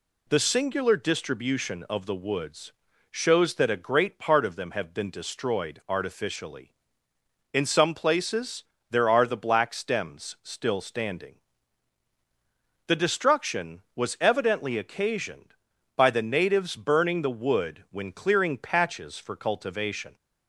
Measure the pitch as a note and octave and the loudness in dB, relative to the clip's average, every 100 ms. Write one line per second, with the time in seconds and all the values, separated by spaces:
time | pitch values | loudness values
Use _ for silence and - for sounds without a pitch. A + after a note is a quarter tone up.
0 | _ _ _ D3 - B3 C#4 C#4+ A#3+ F#3+ | _ _ _ 2 2 0 0 0 2 2
1 | D#3+ E3 - A#2 B2 C3+ - F2 - G#2+ | 2 -2 -2 -4 -2 -4 -4 -8 -4 -6
2 | F#2+ F#2+ F#2+ F#2+ D#2 - - _ _ _ | -4 -6 -2 -4 -4 -12 -20 _ _ _
3 | _ - - E3 E3+ - B2+ G2 E2+ C#3 | _ -2 4 4 4 2 0 0 2 2
4 | F#3+ _ - D3+ A2 F2 F2 G2+ E2 F#2 | 2 _ 2 4 4 -4 -6 -6 -6 -6
5 | G2+ F2+ E2 - C3 A2 E2 D#2 - F#2+ | -6 -6 -10 -6 -2 -2 -4 -10 -4 -2
6 | F#2 - G2+ - E2+ C#2+ - _ _ _ | -2 -6 -8 -6 -12 -14 -18 _ _ _
7 | _ _ _ _ _ C3+ C#3+ - D#3 D#3+ | _ _ _ _ _ -2 2 4 4 2
8 | D#3+ E3+ F3 A3+ B3 - _ _ _ A#2+ | 0 0 0 -4 -4 -12 _ _ _ 0
9 | A2+ A2+ B2 A#2 A2+ A2+ A#2 - - A#2+ | 4 6 4 0 2 2 2 -4 -2 -2
10 | E2 D2 - - - - A#2+ G2 - A#2+ | -2 -10 -16 -16 -16 -4 -2 -2 -6 -6
11 | G#2+ F2 C#2+ C2+ _ _ _ _ _ _ | -6 -8 -14 _ _ _ _ _ _ _
12 | _ _ _ _ _ _ _ _ - E3+ | _ _ _ _ _ _ _ _ -2 0
13 | E3+ - B3+ D4 - G#2 E2 E2+ _ - | 0 2 2 2 0 -6 -6 -12 _ -4
14 | A#2+ - F3+ A#3+ A3+ G#3 C#3 A2+ G2 - | -4 2 2 4 2 0 -2 -4 -4 -4
15 | G#3 G#3+ - C#2 _ _ _ _ _ - | -2 -2 -8 -12 _ _ _ _ _ 4
16 | C3 A#2 A2 C#3 F#3+ G3 F3+ A2 G#2+ D3+ | 4 4 0 0 2 2 0 -8 2 4
17 | F3 F3 C#3+ A#2 B2+ A2+ E2 D2+ _ G2 | 4 0 -2 -2 0 2 0 -10 _ -8
18 | G2 - F#3+ G3+ F3+ C3+ - F3 E3+ - | -8 -4 0 2 2 -4 0 0 2 -4
19 | D#2 - - F#2+ A2+ G2+ G2 F#2+ G#2 G2+ | -12 -14 -12 -6 -4 -4 -6 -4 -6 -6
20 | - _ _ _ | -12 _ _ _